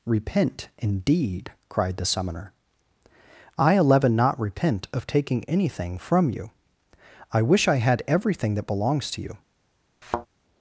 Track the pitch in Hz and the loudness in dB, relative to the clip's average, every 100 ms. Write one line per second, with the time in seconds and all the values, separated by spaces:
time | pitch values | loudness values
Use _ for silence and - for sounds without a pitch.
0 | - 110 - 202 170 - - _ 104 98 | 0 -2 0 0 0 -2 -18 _ -2 0
1 | 92 170 117 90 - _ _ - 92 92 | 0 0 0 -4 -10 _ _ -2 -2 -2
2 | 92 - 92 85 101 _ _ _ _ _ | -4 -4 -4 -8 -12 _ _ _ _ _
3 | _ _ _ - - - 143 202 147 135 | _ _ _ -20 -14 0 4 4 6 6
4 | 135 113 127 - 107 - 175 101 - - | 4 4 2 0 -6 -2 -2 -2 -4 -8
5 | - 147 139 123 - 175 170 - 87 90 | -2 -2 0 -4 -2 -2 -2 -4 -8 -8
6 | - 175 165 - 101 _ _ _ _ _ | 0 2 2 -2 -10 _ _ _ _ _
7 | - - - 113 113 196 - 143 117 123 | -20 -20 -2 0 4 4 4 2 2 2
8 | - 165 220 175 107 104 92 101 110 147 | 2 0 0 -2 -2 -2 -2 -2 0 -2
9 | - - 95 110 _ _ _ _ _ _ | -4 -10 -10 -14 _ _ _ _ _ _
10 | - - - _ _ _ | -8 -8 -8 _ _ _